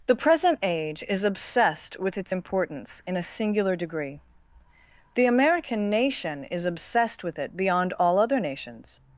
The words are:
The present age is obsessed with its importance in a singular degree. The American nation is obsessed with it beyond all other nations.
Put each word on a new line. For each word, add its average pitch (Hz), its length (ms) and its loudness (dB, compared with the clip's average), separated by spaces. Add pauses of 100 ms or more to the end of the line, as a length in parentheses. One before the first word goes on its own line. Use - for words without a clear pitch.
The 247 80 6
present 330 480 4
age 160 440 -2
is 196 160 0
obsessed 202 760 2
with 190 180 -2
its 196 160 -4
importance 170 720 -4
in 180 120 -4
a 175 60 -2
singular 208 520 0
degree. 156 460 -6 (920)
The 247 120 4
American 247 640 2
nation 208 560 0
is 175 200 -4
obsessed 202 600 0
with 170 120 -6
it 147 200 -8
beyond 180 380 0
all 180 220 4
other 233 220 2
nations. 131 640 -8 (160)